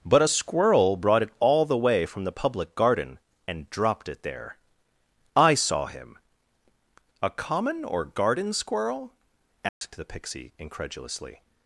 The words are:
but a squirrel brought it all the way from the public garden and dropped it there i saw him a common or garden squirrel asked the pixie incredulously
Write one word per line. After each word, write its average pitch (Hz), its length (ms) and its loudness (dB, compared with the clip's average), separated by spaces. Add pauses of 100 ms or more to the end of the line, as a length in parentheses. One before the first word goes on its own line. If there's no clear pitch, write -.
but 147 200 6
a 156 40 4
squirrel 156 680 2
brought 104 280 4
it - 60 -6 (100)
all 147 260 4
the 135 120 0
way 117 280 2
from 98 180 -10
the 92 80 -2
public 95 460 -4
garden 92 440 0 (280)
and 80 220 -8
dropped 107 400 -2
it 69 140 -12
there 62 340 -10 (800)
i 156 200 6
saw 73 320 -2
him 64 320 -16 (1040)
a 98 80 -2
common 262 520 -4
or 87 220 -4
garden 123 480 -2
squirrel 233 600 -6 (500)
asked - 320 -10
the 76 80 -12
pixie - 540 -14
incredulously 69 840 -12 (240)